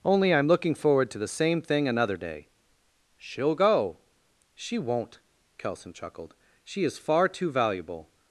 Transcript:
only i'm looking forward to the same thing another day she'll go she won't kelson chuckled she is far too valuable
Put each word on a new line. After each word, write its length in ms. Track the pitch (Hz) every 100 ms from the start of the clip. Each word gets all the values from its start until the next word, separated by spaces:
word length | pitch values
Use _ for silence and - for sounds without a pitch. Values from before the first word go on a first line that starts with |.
only 280 | 185 196 190
i'm 140 | 156 147
looking 280 | 175 175
forward 340 | 143 151 139 131
to 60 | 104
the 100 | 104
same 340 | - 160 170
thing 260 | - 147 143
another 300 | 117 113 92
day 320 | 85 76 - _ _ _ _ _ _ _
she'll 380 | - - 143
go 420 | 160 196 160 98 78 _ _ _ _ _
she 240 | - - 233
won't 420 | 120 120 - - _ _ _ -
kelson 360 | 107 87 90
chuckled 420 | - 85 - 82 _ _ _
she 200 | - 202
is 160 | 156 -
far 280 | - 156 185
too 240 | - 180
valuable 600 | 131 113 95 85 85 - _ _